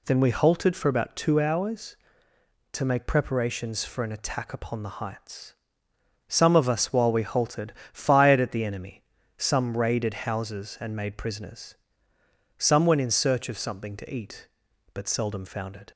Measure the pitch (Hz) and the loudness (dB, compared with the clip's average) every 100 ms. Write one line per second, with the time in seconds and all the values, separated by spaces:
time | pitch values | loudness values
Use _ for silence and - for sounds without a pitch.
0 | - 131 135 - 151 170 190 - 147 123 | 2 4 4 6 4 4 0 2 0 0
1 | 113 - - 151 151 165 202 220 - - | -4 -4 2 2 2 -2 -4 -6 -12 -20
2 | _ _ _ _ _ _ _ - 131 123 | _ _ _ _ _ _ _ -4 -2 -2
3 | - - - 131 120 - 117 110 - - | 0 0 0 -2 -2 -4 -6 -6 -8 -6
4 | 113 107 - - - - - 113 104 - | -6 -6 -8 -8 -8 -10 -8 -8 -8 -8
5 | 101 - - - - _ _ _ _ _ | -10 -10 -18 -18 -18 _ _ _ _ _
6 | _ _ _ - 165 170 123 113 - 127 | _ _ _ 2 6 6 4 0 0 2
7 | 120 113 104 127 117 - 104 - - - | 4 2 0 -2 -2 -6 -10 -12 -20 -6
8 | - 139 143 135 127 117 107 98 92 - | 4 6 8 6 2 -2 -4 -6 -10 -16
9 | _ _ _ _ - 139 123 117 113 120 | _ _ _ _ 0 0 0 0 2 2
10 | 113 - - 113 110 104 101 - 113 107 | 0 -4 -4 -4 -4 -8 -10 -10 -8 -6
11 | 104 104 117 104 95 110 - _ _ _ | -6 -6 -8 -6 -12 -14 -20 _ _ _
12 | _ _ _ _ _ _ - 151 170 151 | _ _ _ _ _ _ 2 4 6 4
13 | 123 - 139 127 - 110 - 98 104 101 | 2 0 2 0 -2 -8 -8 -8 -8 -10
14 | - 127 104 - - _ _ _ _ - | -8 -8 -8 -16 -20 _ _ _ _ -10
15 | - - 107 101 95 104 95 92 - | -6 -2 -2 -4 -8 -8 -8 -12 -18